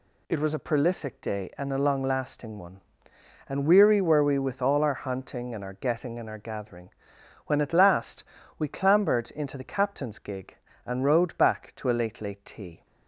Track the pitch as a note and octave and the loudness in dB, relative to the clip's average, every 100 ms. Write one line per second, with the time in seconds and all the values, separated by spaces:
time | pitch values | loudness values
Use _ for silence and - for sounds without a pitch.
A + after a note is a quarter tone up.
0 | _ _ _ D3 D3+ D3 - D3+ D#3 F#3 | _ _ _ -2 0 -2 0 2 2 0
1 | C3+ _ A#2+ G2+ F#2 - C#3 C3+ C#3+ C3+ | -8 _ -4 -2 -4 -6 -4 0 0 0
2 | C3+ C3 B2+ - A2+ G#2 F2 G2 _ _ | 0 -2 -2 -8 -8 -10 -12 -14 _ _
3 | _ _ - - - C#3 C#3+ F#3 G#3 G#3 | _ _ -20 -20 -6 -2 4 6 6 4
4 | F3 D3+ D3 C#3 C3+ B2+ B2+ D3 D3+ C3 | 4 4 4 2 -2 -2 0 2 0 -2
5 | B2+ B2+ C3 B2+ B2 A2+ G2 G2 B2+ A2+ | -4 -6 -6 -8 -6 -8 -8 -4 -4 -4
6 | B2 A#2 A2 G#2+ A2+ A2 G#2+ F2+ F2+ _ | -6 -8 -10 -10 -8 -8 -8 -14 -18 _
7 | _ - - - - D3 C#3+ E3 G3 C#3 | _ -20 -20 -20 -2 0 2 4 4 4
8 | - - - - - _ D3+ - F#3+ G#3 | -2 -10 -12 -20 -20 _ -6 0 2 4
9 | F#3 B2 A#2 - C#3+ C3 B2+ - G3+ - | 4 0 -2 -6 -6 -6 -8 -2 -2 -2
10 | B2 - - G2 F#2 _ _ _ - B2+ | -8 -8 -8 -8 -10 _ _ _ -6 0
11 | C3+ D#3+ F3 - C#3+ G#2 - - B2+ A#2+ | 2 4 2 4 2 2 -10 -4 -2 0
12 | A2+ - G#2 G2 - - F#2 D#2+ _ _ | -2 -4 -8 -6 -10 -10 -12 -12 _ _